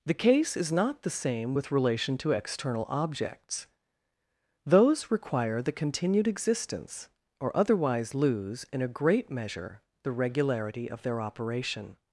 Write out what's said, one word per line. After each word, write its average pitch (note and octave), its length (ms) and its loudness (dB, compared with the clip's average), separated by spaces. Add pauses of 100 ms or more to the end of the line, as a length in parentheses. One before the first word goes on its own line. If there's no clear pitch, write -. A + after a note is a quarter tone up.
The F3 100 0
case C4+ 420 4
is D#3+ 140 -2
not G#3+ 320 0
the F3 80 -2
same A#2+ 420 -2
with C#3 200 -2
relation B2+ 480 2
to D#3 120 0
external A2+ 560 -2
objects. - 800 -6 (1000)
Those A3+ 460 6
require A#2+ 500 0
the D3+ 120 -2
continued F3+ 540 0
existence, - 840 -4 (320)
or C3+ 140 -4
otherwise D3+ 600 2
lose, B2 560 0
in C3 100 -4
a B2+ 60 0
great D#3 420 2
measure, G#2 520 -8 (220)
the C#3 80 -2
regularity B2 800 -2
of - 120 -8
their A#2 180 -2
operation. A2+ 800 -6 (160)